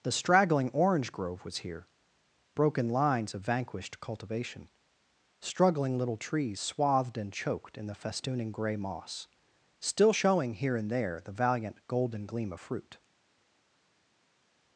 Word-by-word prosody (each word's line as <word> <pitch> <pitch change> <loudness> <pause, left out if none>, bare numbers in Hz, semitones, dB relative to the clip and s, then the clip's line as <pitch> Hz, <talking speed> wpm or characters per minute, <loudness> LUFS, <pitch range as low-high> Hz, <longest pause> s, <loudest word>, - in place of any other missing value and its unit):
The 125 - -2
straggling 155 - +6
orange 160 -2 +3
grove 90 -2 -7
was - - -5
here, - - -10 0.7
broken 145 -5 +3
lines 125 -5 +2
of 100 - -7
vanquished 120 -3 -3
cultivation, 110 +1 -7 0.7
struggling 145 -8 +3
little 125 -3 -1
trees 120 -4 -3
swathed 130 -2 +1
and 100 -2 -6
choked - - -5
in 105 - -9
the 105 - -7
festooning 115 +1 -4
gray 110 0 -2
moss, 95 -2 -7 0.5
still 215 +2 +6
showing 185 - +3
here 130 0 0
and 105 -1 -4
there 110 -10 -2
the 105 - -11
valiant 120 -1 0
golden 125 -4 -2
gleam 115 -3 -5
of 85 - -12
fruit. - - -9
120 Hz, 135 wpm, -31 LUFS, 105-140 Hz, 0.7 s, straggling